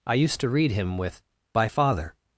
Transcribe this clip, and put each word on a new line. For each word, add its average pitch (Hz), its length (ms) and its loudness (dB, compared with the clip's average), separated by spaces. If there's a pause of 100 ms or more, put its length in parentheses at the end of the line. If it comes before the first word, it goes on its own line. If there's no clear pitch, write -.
I 117 100 0
used 143 240 2
to 131 100 0
read 143 220 2
him 92 260 -2
with 92 240 -6 (320)
by 113 160 2
father.' 107 480 0 (220)